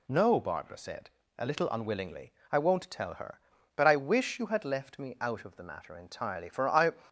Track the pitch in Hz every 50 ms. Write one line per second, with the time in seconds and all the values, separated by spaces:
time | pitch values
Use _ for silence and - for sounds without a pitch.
0 | _ - 127 165 208 240 220 131 - 95 85 73 69 - - - - - 82 -
1 | - - _ _ _ _ _ - 117 131 147 - 180 - - 113 113 107 107 95
2 | 95 87 73 71 65 - _ _ _ _ - 143 147 180 185 180 - _ - -
3 | 101 87 - - - - - _ _ _ _ _ _ _ _ - 147 151 151 143
4 | 135 143 208 254 254 - - - 233 - 220 214 - 143 135 135 139 - - -
5 | 139 131 - - 117 120 113 95 - 101 _ - 90 85 76 85 - - 87 87
6 | 90 87 - - 123 107 92 85 85 87 - - 131 131 87 156 165 165 - -
7 | - -